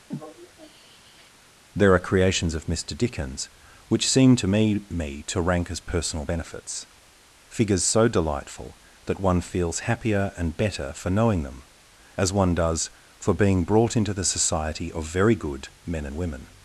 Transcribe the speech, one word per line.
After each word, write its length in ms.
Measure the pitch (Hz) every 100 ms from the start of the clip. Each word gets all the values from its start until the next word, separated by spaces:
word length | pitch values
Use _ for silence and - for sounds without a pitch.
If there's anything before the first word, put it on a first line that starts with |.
| _ 294 302 339 349 - 311 - - - - - - - _ _ -
There 200 | - 98
are 140 | 90 -
creations 440 | 95 92 - 87
of 160 | 80 -
Mister 260 | 82 -
Dickens 540 | 73 120 - 69 67 - - - - -
which 180 | 110 -
seem 280 | 135 131 123
to 100 | 92
me 340 | 104 110 101 -
me 320 | 85 73 71
to 180 | - 92
rank 300 | 87 90 82
as 100 | 85
personal 460 | - 87 - 82
benefits; 640 | 73 85 - - - - - - - _ _ _ -
figures 380 | - 104 95
so 240 | - 113 113
delightful, 680 | 104 80 71 71 - 58 - - -
that 160 | - 90
one 200 | 95 90
feels 460 | - 92 85 - -
happier 460 | 113 113 101 98 -
and 200 | 85 -
better 340 | 107 - 69
for 180 | 71 -
knowing 320 | 98 117 92
them, 200 | 69 67 - - - _ - -
as 160 | 92
one 220 | 101 92
does 340 | 85 82 82 - - - -
for 160 | -
being 320 | 85 101 92 82
brought 300 | 107 117 120
into 180 | 107
the 100 | 98
society 640 | 85 87 - 82 78 78 82
of 120 | 85
very 300 | 78 90 107
good 340 | 113 78 67 67 -
men 220 | - 82
and 100 | 71
women. 360 | 73 87 69 - -